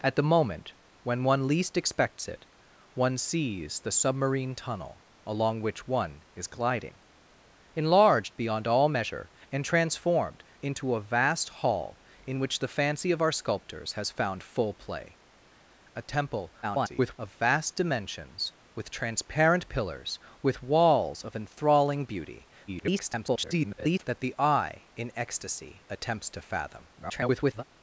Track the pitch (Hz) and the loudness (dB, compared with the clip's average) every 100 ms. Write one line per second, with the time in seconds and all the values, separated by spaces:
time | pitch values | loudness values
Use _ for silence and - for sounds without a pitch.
0 | 135 - 151 170 131 78 - - _ - | 2 2 4 4 4 -2 -10 -20 _ -10
1 | 120 123 131 135 135 156 180 180 - - | -4 0 2 2 2 0 0 -2 -2 0
2 | 123 - - 82 - - - - - - | 0 -2 -12 -12 -16 -20 -20 -20 -12 0
3 | 127 131 - 170 139 95 76 - 110 - | 0 0 -2 -2 -2 -4 -6 -6 -2 2
4 | 135 135 135 135 131 127 - 104 64 - | 2 2 0 0 -4 -8 -6 -8 -8 -16
5 | _ _ - 107 110 113 110 - - 127 | _ _ -6 0 0 2 -4 -4 -4 -2
6 | 92 73 - - - - 120 123 - - | -2 -8 -16 -12 -12 -2 0 0 -6 -16
7 | _ - _ - - - - 160 156 185 | _ -20 _ -20 -20 -20 -10 -2 4 8
8 | 208 131 104 - 113 110 110 123 147 139 | 8 6 0 -4 -2 -2 2 4 4 2
9 | 110 - - - - 139 139 170 165 - | -2 -6 -12 -20 -8 -6 0 2 2 0
10 | 170 170 95 - - - 139 139 131 117 | 2 2 0 -6 -20 -8 -6 -4 0 -2
11 | 104 120 135 160 - - 127 98 55 - | 0 2 2 0 -4 -2 0 0 -4 -12
12 | - - - 131 135 - 131 - 143 151 | -20 -16 -8 -4 -2 -2 -4 0 0 0
13 | 185 165 160 151 - 101 - 82 - - | -2 2 2 0 -2 -2 -4 -10 -8 -6
14 | 104 - 104 95 - - 110 98 - 82 | -6 -2 -2 -4 -6 -2 -2 -4 -8 -10
15 | - - - - - - - - - - | -10 -20 -20 -20 -20 -20 -20 -20 -12 -12
16 | - 147 143 110 85 - 110 101 117 - | -4 -2 -2 -4 -6 -6 -2 0 0 0
17 | 120 - 104 - 120 147 - - 175 123 | 0 -2 -14 0 2 2 0 -2 0 0
18 | 92 - 71 73 - - - - - - | -4 -10 -14 -6 -8 -8 -14 -10 -10 -6
19 | 117 113 - 151 160 175 - 135 95 69 | -4 -4 -4 4 6 6 2 -4 -2 -6
20 | - - - - 135 - 127 156 170 135 | -10 -12 -14 0 0 0 2 6 8 6
21 | 80 73 113 110 104 - 147 147 143 143 | 2 -4 -8 -8 -10 0 6 6 6 2
22 | 135 95 73 55 - - - 90 85 95 | -2 -6 -6 -12 -18 -18 -10 -4 0 0
23 | - 117 107 120 - 170 107 104 151 180 | 0 -4 0 -2 0 0 0 -2 0 0
24 | - 120 127 - 147 139 85 - - - | -2 -4 -4 0 2 2 0 -8 -16 -10
25 | 120 - 120 - 98 - - - - 101 | -8 -6 -6 -6 -6 -8 -10 -18 -14 -8
26 | - 110 - - - 92 71 - - - | -6 -6 -6 -10 -6 -6 -6 -12 -20 -12
27 | - - 123 127 139 208 - _ | -10 -2 0 2 0 -2 -14 _